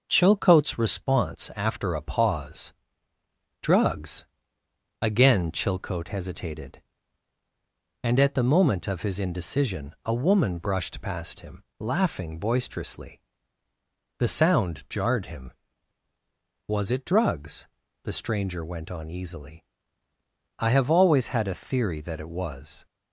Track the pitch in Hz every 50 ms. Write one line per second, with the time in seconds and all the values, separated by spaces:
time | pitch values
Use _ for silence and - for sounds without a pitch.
0 | _ _ - - 180 185 214 - - - 175 156 147 - - - 113 110 - -
1 | _ - 135 127 95 78 - - - - - 107 101 110 - - - 95 85 76
2 | - - - - 113 107 85 76 71 - - - - - _ _ _ _ _ _
3 | _ _ _ _ _ _ _ _ _ _ _ _ - - 175 220 233 - - -
4 | - - - - - _ _ _ _ _ _ _ _ _ _ _ _ _ _ _
5 | 110 110 107 110 127 139 120 95 87 80 - - - 104 92 90 - - 92 85
6 | 82 - - 98 87 92 87 - - 82 76 76 71 65 - - _ _ _ _
7 | _ _ _ _ _ _ _ _ _ _ _ _ _ _ _ _ _ _ _ _
8 | - 120 120 127 139 139 _ 139 120 123 143 180 190 135 101 90 - - 95 85
9 | - 104 92 85 98 92 87 87 85 - - 143 143 113 95 78 71 73 - _
10 | _ - 117 120 131 170 208 208 135 98 87 87 - 101 98 95 - - - -
11 | - 104 90 85 82 - - - - 76 - 98 _ _ _ _ 110 113 135 175
12 | 196 165 - - 87 80 80 85 95 110 120 127 - - - - 80 - - -
13 | 71 - - _ _ _ _ _ _ _ _ _ _ _ _ _ _ _ _ _
14 | _ _ _ _ 123 113 - - 156 175 180 127 98 87 80 - - _ - 104
15 | 98 113 127 113 90 - 82 69 65 64 - _ _ _ _ _ _ _ _ _
16 | _ _ _ _ _ _ _ _ _ _ _ _ _ - 104 104 104 104 123 131
17 | _ - 175 214 240 156 87 73 73 73 - - - _ _ _ _ _ _ _
18 | _ 107 101 - - - 110 104 101 95 87 87 80 82 85 82 82 80 90 82
19 | 80 80 87 90 92 85 85 76 71 73 80 82 _ _ _ _ _ _ _ _
20 | _ _ _ _ _ _ _ _ _ _ _ - 113 113 120 135 127 127 160 175
21 | 190 180 156 135 117 - - 120 104 98 90 - - - - 127 120 98 80 78
22 | 78 90 82 78 78 82 82 90 90 80 69 67 71 - - - - _ _ _
23 | _ _